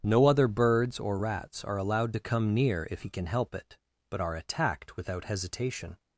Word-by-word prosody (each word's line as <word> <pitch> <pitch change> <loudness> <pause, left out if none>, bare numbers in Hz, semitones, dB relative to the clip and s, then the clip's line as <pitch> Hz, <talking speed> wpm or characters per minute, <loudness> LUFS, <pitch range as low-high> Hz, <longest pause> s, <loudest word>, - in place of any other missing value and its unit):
No 115 +6 +7
other 145 -2 +7
birds 120 +2 +3
or 100 -1 -2
rats 105 -3 -4
are 100 - -4
allowed 110 +3 0
to 110 - -2
come 110 -2 0
near 110 -9 +2
if - - -8
he - - -9
can 90 -2 -6
help - - -2
it, - - -11 0.3
but 100 - -5
are 85 -2 -2
attacked 80 - -3
without 90 -2 -7
hesitation. 95 -2 -5
105 Hz, 195 wpm, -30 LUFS, 95-120 Hz, 0.3 s, No